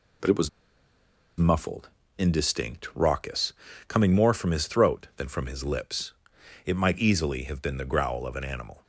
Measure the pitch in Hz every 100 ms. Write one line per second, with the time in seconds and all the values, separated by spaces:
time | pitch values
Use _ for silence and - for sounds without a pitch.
0 | _ _ 85 101 80 _ _ _ _ _
1 | _ _ _ - 85 80 - - - _
2 | _ - 90 82 - - 57 - - -
3 | 80 73 - - - - - - - 113
4 | 101 95 113 110 87 80 76 117 98 -
5 | - - 69 - 64 65 69 67 - -
6 | - _ _ _ - - - 90 92 87
7 | 110 92 76 65 64 69 71 67 65 73
8 | 67 62 64 62 67 64 57 -